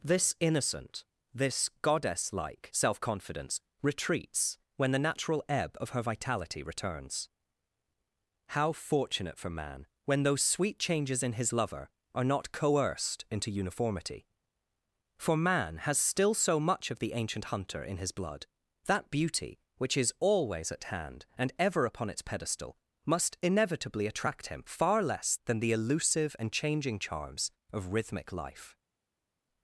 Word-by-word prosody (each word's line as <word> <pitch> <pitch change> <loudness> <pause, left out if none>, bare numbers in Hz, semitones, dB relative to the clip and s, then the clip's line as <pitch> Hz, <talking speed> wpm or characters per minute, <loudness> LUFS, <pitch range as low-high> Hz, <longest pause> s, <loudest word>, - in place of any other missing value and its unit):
This 180 +4 +5
innocent, 160 -6 +1 0.3
this 135 +1 +2
goddess 150 -1 +2
like - - -7
self - - +3
confidence - - -4 0.2
retreats - - +1 0.2
when 135 -2 +2
the 135 +2 +3
natural 160 -2 0
ebb 145 -2 -1
of - - -6
her 125 - -1
vitality 115 -2 -3
returns. 65 0 -5 1.2
How 150 +2 +2
fortunate 130 - -1
for 90 - -7
man 75 -4 -9 0.2
when 140 0 +3
those 140 -1 +4
sweet 190 +4 +4
changes 145 -7 +1
in 125 -2 -1
his 120 -1 +1
lover 85 - -2 0.2
are 125 - +1
not 140 +2 +1
coerced 145 -3 +1
into 105 +1 -2
uniformity! 100 0 -3 0.9
For 165 - +2
man 160 - +2
has 145 - +2
still 200 +3 +5
so 180 -7 +4
much 180 +5 +1
of - - -6
the 115 -1 -3
ancient 110 -2 -3
hunter 95 -2 -5
in 100 - -7
his 95 -1 -3
blood - - -8 0.4
that - - +1
beauty 155 +2 0 0.2
which 130 +2 +1
is 125 -4 +4
always 155 - +2
at - - -9
hand - - -8
and 130 +1 -1
ever 180 -2 +4
upon - - -4
its - - -6
pedestal - - -4 0.3
must 165 +4 +3
inevitably 160 - +2
attract 110 - -3
him - - -10
far - - +3
less - - +1
than 120 -3 0
the 115 0 +2
elusive 150 +6 +3
and 110 -1 -3
changing 150 -7 0
charms 75 -7 -3 0.2
of 100 -2 -6
rhythmic 110 0 -3
life. - - -10
135 Hz, 145 wpm, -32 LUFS, 110-155 Hz, 1.2 s, This